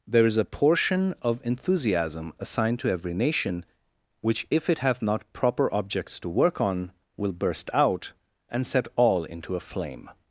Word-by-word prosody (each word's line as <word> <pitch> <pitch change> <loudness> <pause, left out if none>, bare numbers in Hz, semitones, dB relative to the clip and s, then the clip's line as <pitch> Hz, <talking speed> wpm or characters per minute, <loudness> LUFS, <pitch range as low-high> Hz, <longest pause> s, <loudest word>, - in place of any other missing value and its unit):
There 115 +1 +6
is 110 -1 +3
a 110 - +3
portion 185 +5 +3
of 120 0 -1
enthusiasm 100 - 0
assigned 115 +2 0
to - - 0
every 90 -1 -3
nation, 95 - 0 0.6
which, 110 0 0
if 160 +2 +1
it 165 -2 +3
hath 130 -3 +1
not 110 0 -2
proper 125 -1 +1
objects 100 -1 -2
to - - -6
work 175 - +2
on, 90 -2 -1 0.3
will 100 -1 -1
burst 85 - -2
out, - - +2 0.4
and 125 +1 -1
set 130 -3 +2
all 115 -8 +4
into 85 +2 -7
a - - -2
flame. - - -8
110 Hz, 170 wpm, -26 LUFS, 90-125 Hz, 0.6 s, There